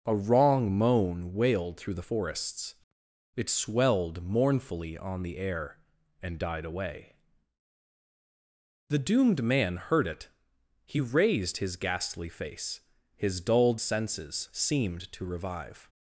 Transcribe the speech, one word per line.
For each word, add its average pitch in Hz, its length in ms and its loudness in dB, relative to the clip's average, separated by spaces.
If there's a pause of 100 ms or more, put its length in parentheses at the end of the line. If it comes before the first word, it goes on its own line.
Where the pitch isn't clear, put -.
A 113 100 2
wrong 120 600 6
moan 95 580 2
wailed 98 440 0
through - 160 -6
the 87 80 -4
forests. - 760 -6 (600)
It - 140 -4
swelled 98 720 0
mournfully 95 760 0
on 92 260 -6
the 87 140 -6
air, 87 420 -6 (420)
and 85 180 -8
died 82 260 -4
away. 85 480 -8 (1800)
The 147 100 0
doomed 202 440 4
man 113 340 2
heard 139 300 2
it. - 220 -8 (560)
He - 160 -2
raised 135 560 2
his 90 200 -4
ghastly 90 520 -4
face; - 520 -10 (340)
his 92 260 -2
dulled 117 400 4
senses 107 760 -6
seemed 98 600 -2
to - 120 -10
revive. 87 680 -8 (140)